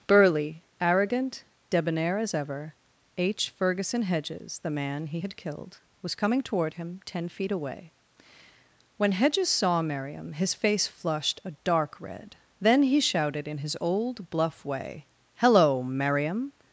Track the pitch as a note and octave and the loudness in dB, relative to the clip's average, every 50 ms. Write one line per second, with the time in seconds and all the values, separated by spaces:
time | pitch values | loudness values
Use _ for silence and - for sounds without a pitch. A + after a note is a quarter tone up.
0 | _ - G3+ G3+ G3 F#3 D#3+ D3+ D3+ D3+ D#3+ D#3+ _ _ _ _ F3+ F3 F3 F#3+ | _ 6 8 8 8 8 6 2 -2 -4 -8 -12 _ _ _ _ 2 4 4 4
1 | G3+ G3 A#3+ B3+ C4 C4 - - - _ _ _ _ _ - E3+ D#3 E3 D#3+ D#3+ | 2 2 0 -2 -2 -4 -6 -12 -18 _ _ _ _ _ 0 2 2 2 0 0
2 | D#3+ E3+ F#3 G#3 A3+ G#3+ - D#3 C#3+ D3+ C#3 C#3 D3+ D#3+ - _ _ _ _ _ | 0 0 0 -2 -2 -2 -2 -4 -4 -4 -6 -8 -8 -12 -14 _ _ _ _ _
3 | _ _ _ - F3+ F#3+ G#3+ - - - _ _ F#3+ F#3 F3+ F#3 F#3+ - - A#3+ | _ _ _ -2 -2 -2 0 -2 -6 -6 _ _ 0 0 0 0 -4 -4 -2 -2
4 | A3 F3+ F3+ D#3 D3 - D#3 - - - - - - D#3+ D3+ D3 C#3+ C#3 C#3+ D3 | 0 0 0 -2 -2 -4 -10 -10 -10 -12 -14 -8 -6 -4 -4 -2 -4 -4 -4 -6
5 | D#3+ D3+ D#3 E3+ E3 G3+ - - - E3 C#3+ - - F3+ - - _ _ _ _ | -6 -6 -6 -6 -6 -8 -10 -10 -10 -10 -8 -8 -12 -14 -18 -20 _ _ _ _
6 | - F3 - - G#3 G#3 A#3+ C4+ B3+ - A3+ F#3 E3 D#3 - E3+ E3+ E3+ F3+ F#3+ | -10 -10 -4 -2 0 0 0 0 -2 -2 -2 -2 -2 -2 -4 -8 -10 -10 -10 -12
7 | _ - - F3 E3+ F3 - - F#3+ F#3+ G#3 F3 D3 C3+ - - F3 D#3+ _ _ | _ -8 -6 -6 -6 -6 -6 -6 -4 -4 -2 -4 -4 -6 -8 -10 -14 -20 _ _
8 | _ _ _ - _ - - - - - _ _ _ _ _ _ _ _ _ - | _ _ _ -20 _ -20 -20 -20 -20 -20 _ _ _ _ _ _ _ _ _ -2
9 | G#3 G3+ F#3+ F3+ A#3+ D4+ D4 G4 F#4 - - - G#3 F3+ F3 E3 D#3+ D#3 D3 C3+ | 0 0 2 2 2 2 2 2 0 0 0 0 2 2 2 2 0 -2 -2 -4
10 | C3+ C#3 D3+ D#3+ D#3+ E3 D#3 D3 F#3 F#3 - - - G#3 G#3+ G3 - - - - | -6 -8 -10 -10 -12 -10 -4 -4 -2 -2 -2 -2 0 0 0 0 -2 -6 -8 -6
11 | - E3+ D#3 D3+ C#3+ - - - _ F#3+ D3 _ _ F#3 E3+ D#3+ D3+ C#3+ - - | -4 -2 -2 0 -2 -4 -6 -4 _ -12 -12 _ _ 2 2 2 2 -2 -6 -14
12 | - G2 F#2 - - G3+ - _ _ _ _ _ F#3 G#3+ A#3+ C#4 C#4+ C4 C4+ D4+ | -12 -12 -12 -12 -14 -18 -20 _ _ _ _ _ 4 4 6 6 6 4 4 2
13 | - - - E3+ D3+ D3 C#3 D3 D3 D3+ D3+ C#3+ C#3+ D3+ - - - E3+ F3+ G#3 | 2 2 2 2 0 0 -2 -4 -6 -6 -6 -6 -6 -6 -6 -2 -2 0 0 0
14 | A3+ B3 B3 - F#3 _ - D#3+ D#3+ E3 - - - D3 C#3 C3 - - - D3+ | -2 -4 -6 -8 -10 _ 0 0 0 0 -2 -8 -6 -6 -6 -6 -6 -10 -12 -14
15 | - _ _ _ _ _ _ - - B3+ A#3 F#3+ E3 D3 C3+ B2+ B2+ B2+ C3 C3+ | -16 _ _ _ _ _ _ 2 4 8 8 8 8 6 4 2 -2 -2 -2 0
16 | C#3 C#3+ C#3+ C#3+ D3 D#3 F3+ A3+ C4 C#4+ _ _ _ _ | 0 2 2 0 0 -2 -2 -4 -6 -8 _ _ _ _